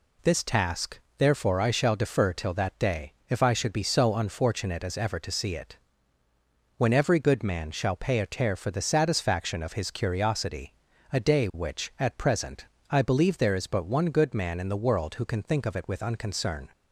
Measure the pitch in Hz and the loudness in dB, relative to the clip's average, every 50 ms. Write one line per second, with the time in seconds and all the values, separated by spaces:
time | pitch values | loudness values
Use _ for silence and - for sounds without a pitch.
0 | _ _ _ _ _ 170 175 - - - - 110 92 85 82 - - - - - | _ _ _ _ _ 2 2 2 0 0 0 2 2 0 -2 -6 -8 -10 -10 -20
1 | _ _ _ - 135 143 147 - - 104 92 92 104 - - - - 120 107 101 | _ _ _ 2 4 4 4 2 2 0 2 2 2 0 0 2 2 2 2 2
2 | 110 - - - 110 95 85 - - 98 87 104 95 92 _ _ - 101 85 80 | -2 -2 2 2 2 2 2 -2 -4 -4 -2 -2 -2 -4 _ _ -2 0 0 -2
3 | - - _ _ _ _ 127 - 135 123 117 - - 107 - 110 95 - - 151 | -6 -12 _ _ _ _ 0 2 4 2 2 2 -2 -2 -2 -2 -2 0 2 4
4 | 127 113 101 113 113 95 - - 131 120 107 - - 95 87 82 - 92 - - | 4 4 2 0 -2 -4 -2 0 0 0 0 0 -4 -4 -4 -4 -6 -6 -4 -4
5 | 107 110 - 82 - - 92 - - 104 85 73 67 _ - _ _ _ _ _ | -4 -4 -4 -6 -6 -6 -6 -4 -4 -4 -4 -6 -8 _ -20 _ _ _ _ _
6 | _ _ _ _ _ _ _ _ _ _ _ _ _ _ _ _ 123 113 120 135 | _ _ _ _ _ _ _ _ _ _ _ _ _ _ _ _ 2 4 4 4
7 | 143 - 180 160 - 147 139 117 - 101 87 85 80 78 78 - - 104 92 - | 4 4 2 4 4 4 2 4 0 -2 -2 -2 -6 -6 -6 -2 -2 -2 -2 -2
8 | - - 131 113 98 - - - 131 110 95 - - 104 90 98 - - - 156 | -2 0 0 0 0 -2 -2 -2 0 0 0 -2 -4 -4 -4 -2 -2 2 2 2
9 | 156 160 160 - - - 95 85 - - - 85 80 80 - 104 92 - - - | 2 2 0 0 2 2 0 0 -2 -4 -4 -4 -6 -4 -4 -4 -6 -6 -4 -2
10 | - 95 90 92 101 110 110 - - 87 73 71 67 - _ _ _ _ _ _ | -2 0 0 2 0 0 0 -2 -4 -6 -6 -8 -12 -14 _ _ _ _ _ _
11 | _ - - 131 104 151 151 147 120 95 - 82 87 73 - - - - _ - | _ -4 -4 0 4 4 4 4 2 0 -2 -4 -6 -6 -4 -6 -10 -10 _ -2
12 | 139 117 - - - 147 117 - - - 127 - - _ _ _ _ _ 147 143 | -2 -2 -2 0 0 0 2 0 -2 -8 -12 -16 -18 _ _ _ _ _ 0 2
13 | 127 - 127 135 165 190 175 - 127 104 98 95 - - - 98 85 90 117 147 | 2 2 4 4 4 2 2 2 2 2 2 0 -2 -2 -4 -4 -2 0 -2 0
14 | 175 175 - 151 156 - - 110 92 85 85 87 92 95 104 104 110 127 113 90 | 0 2 2 2 2 2 0 -2 -2 -2 -2 -4 -4 -4 -4 -2 0 2 2 2
15 | 78 78 - - 117 - - 107 - - 160 147 - 113 - 95 - - 98 - | 0 -4 -4 -6 -4 -4 -4 -4 -2 -2 -2 -2 -2 -2 -4 -4 -6 -6 -6 -4
16 | - 113 117 - - 104 92 - - 95 80 71 69 - _ _ _ _ | -4 -4 -4 -4 -6 -6 -4 -4 -4 -4 -4 -4 -8 -14 _ _ _ _